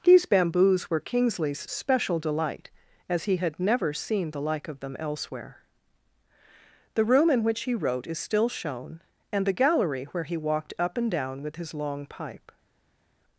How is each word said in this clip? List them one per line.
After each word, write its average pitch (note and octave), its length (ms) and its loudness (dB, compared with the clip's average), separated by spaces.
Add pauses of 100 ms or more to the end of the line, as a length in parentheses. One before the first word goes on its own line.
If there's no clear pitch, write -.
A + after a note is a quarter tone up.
These F4+ 220 10
bamboos F3+ 640 4
were D#3+ 100 0
Kingsley's G3 720 -2
special G#3 500 0
delight, D3+ 500 -4 (400)
as F3 140 0
he F#3+ 120 2
had D#3+ 240 -2
never F#3+ 320 0
seen F3 400 -4
the C#3+ 100 -6
like D3+ 260 -4
of C#3 120 -10
them C3+ 180 -8
elsewhere. C3 600 -8 (1400)
The A3 100 2
room C4+ 260 4
in A#3+ 140 2
which A3 180 -2
he B3 120 -2
wrote C3 340 -2
is E3 100 -6
still A3 300 0
shown, C#3+ 540 -8 (300)
and G3 140 0
the G3 60 2
gallery F#3 540 2
where D#3+ 180 -6
he D#3+ 140 -4
walked D3+ 420 -2
up F3 180 -2
and A#3 140 0
down C3+ 300 -4
with D3+ 140 -8
his E3+ 180 -8
long C#3+ 320 -4
pipe. - 460 -12 (880)